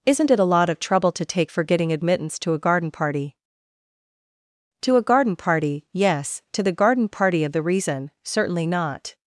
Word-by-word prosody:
"Isn't 280 +2 +3
it 250 - +5
a 190 - +5
lot 175 -1 +3
of 165 -1 -3
trouble 190 -2 +2
to 170 - -6
take 165 -1 -2
for 170 - -2
getting 170 0 0
admittance 160 0 -1
to 165 - -2
a 155 - -2
garden 170 0 +1
party?" 145 -2 -4 1.5
"To 255 -1 +3
a 250 - +6
garden 240 -3 +3
party, 155 -4 -1
yes; 185 -8 0
to 210 - -1
the 195 - +1
garden 215 +5 +2
party 190 -5 +1
of 150 - -3
the 160 - -1
reason, 155 -5 -2
certainly 175 -6 -1
not. 165 -5 -4
175 Hz, 185 wpm, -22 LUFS, 155-195 Hz, 1.5 s, a